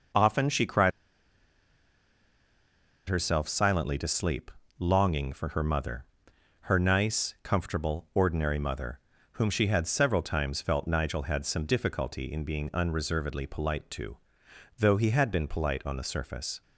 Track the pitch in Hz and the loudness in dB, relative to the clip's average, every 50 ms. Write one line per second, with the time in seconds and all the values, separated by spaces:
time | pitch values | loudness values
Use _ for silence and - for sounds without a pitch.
0 | _ _ - 101 104 110 - 139 135 143 - - 120 - - 113 98 95 - _ | _ _ 4 4 4 6 4 2 0 0 0 0 -2 2 4 4 4 4 4 _
1 | _ _ _ _ _ _ _ _ _ _ _ _ _ _ _ _ _ _ _ _ | _ _ _ _ _ _ _ _ _ _ _ _ _ _ _ _ _ _ _ _
2 | _ _ _ _ _ _ _ _ _ _ _ _ _ _ _ _ _ _ _ _ | _ _ _ _ _ _ _ _ _ _ _ _ _ _ _ _ _ _ _ _
3 | _ - 98 87 - - 85 78 78 - - - 104 101 98 87 73 69 71 71 | _ -2 0 0 2 2 2 2 2 0 0 2 2 4 4 2 0 0 -2 -2
4 | - 80 - - - 87 71 - - - - - _ _ _ - 87 87 92 95 | -2 -4 -4 -2 0 0 -2 -2 -6 -12 -20 -20 _ _ _ -4 0 4 4 4
5 | 98 92 80 73 71 67 67 - - 80 - 80 76 78 76 69 65 62 60 65 | 4 4 2 0 -2 -4 -6 -6 -8 -4 -2 0 0 2 0 0 -2 -4 -8 -10
6 | - _ _ _ _ - _ _ _ _ _ _ - - 101 90 90 92 92 98 | -12 _ _ _ _ -20 _ _ _ _ _ _ -2 0 2 2 4 4 4 2
7 | 104 110 110 - - - - _ _ - 101 92 - - - 82 78 78 76 85 | 2 0 -2 -4 -4 -6 -8 _ _ 0 0 0 0 -2 -6 -4 -2 -2 -4 -4
8 | - _ _ 98 92 92 80 80 78 76 73 73 71 69 65 64 64 60 65 - | -8 _ _ 2 2 4 2 0 0 0 0 0 -2 -2 -4 -4 -6 -8 -10 -12
9 | _ _ _ _ _ _ _ - 113 104 - - 110 101 104 87 85 - - - | _ _ _ _ _ _ _ -2 -2 0 2 0 0 2 2 0 0 0 0 0
10 | 143 131 113 87 78 - - 76 71 69 69 - - - 78 73 - - 82 80 | 2 2 2 0 0 0 -2 -2 0 -2 -4 -4 -2 0 -2 0 0 0 0 0
11 | 80 78 - 78 67 71 76 69 71 - - 90 78 76 127 120 - 76 - - | 0 0 -2 -4 -4 -2 -4 -4 -4 -4 -4 -4 0 0 0 0 0 -4 -2 -2
12 | 67 65 - - 65 64 71 78 76 73 78 76 73 76 - 87 87 85 78 80 | -6 -4 -6 -8 -8 -6 -6 -6 -4 -4 -4 -4 -4 -4 -2 -2 -2 0 0 -2
13 | 73 - 82 80 71 73 67 71 69 - - - 76 78 78 73 - _ - - | -2 -2 -2 -2 -2 -2 -6 -6 -8 -6 -6 -4 -2 -2 -2 -4 -6 _ -10 -10
14 | 60 52 - - _ _ _ _ _ - - - - _ _ - 110 104 101 101 | -10 -10 -10 -16 _ _ _ _ _ -20 -20 -20 -20 _ _ 2 4 4 4 4
15 | 113 110 113 147 139 113 92 85 76 71 - 85 78 73 67 67 - 71 67 65 | 2 2 2 2 2 2 2 -2 -2 0 -2 -2 0 0 -2 -2 -4 -6 -6 -6
16 | - - - 73 - - - 62 - - - - _ _ _ | -6 -6 -6 -6 -6 -6 -10 -10 -8 -10 -10 -12 _ _ _